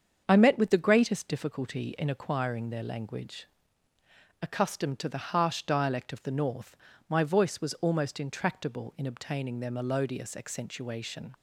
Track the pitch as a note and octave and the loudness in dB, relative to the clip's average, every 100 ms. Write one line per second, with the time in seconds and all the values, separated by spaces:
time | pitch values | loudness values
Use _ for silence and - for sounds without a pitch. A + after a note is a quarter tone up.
0 | _ _ - G3 A#3+ C#4 G#3+ F#3 F#3+ A3 | _ _ 6 8 8 6 4 4 6 6
1 | A#3+ G3+ - D3 D3+ - B2+ B2+ A#2+ - | 6 0 -4 -6 -4 -6 -6 -6 -6 -4
2 | D3 C3+ - C#3 B2+ A#2 A#2 A#2 A#2 A#2 | -2 -2 -4 -2 -2 -2 -6 -6 -6 -6
3 | A2 B2 B2 - - _ _ _ _ _ | -6 -8 -10 -14 -18 _ _ _ _ _
4 | _ - _ _ E3 - G3 - D3+ C3+ | _ -20 _ _ -10 0 0 0 -4 -2
5 | D3+ C3+ - F3 E3+ - - C#3+ C#3 B2+ | -6 -6 -2 2 2 0 -2 0 2 -2
6 | - B2+ - C3+ C#3+ A#2 - _ - - | -6 -10 -4 -2 -2 -4 -14 _ -20 -20
7 | _ D#3+ D3+ F#3+ F#3+ - D3+ - E3+ E3 | _ 0 4 4 4 0 -6 0 0 2
8 | C#3+ - C#3 - F#3 - D3 A#2+ A#2 - | -2 -4 -8 -2 -2 -2 -6 -6 -10 -6
9 | C3+ A#2+ - C#3+ C3 A#2+ B2 B2 B2 C3+ | -6 -6 -6 -4 -4 -4 -4 -4 -2 -2
10 | C3+ B2+ A#2 - - - A#2+ - A#2+ A2+ | -2 -6 -8 -12 -10 -10 -10 -10 -8 -8
11 | A2+ - - B2+ | -8 -10 -14 -14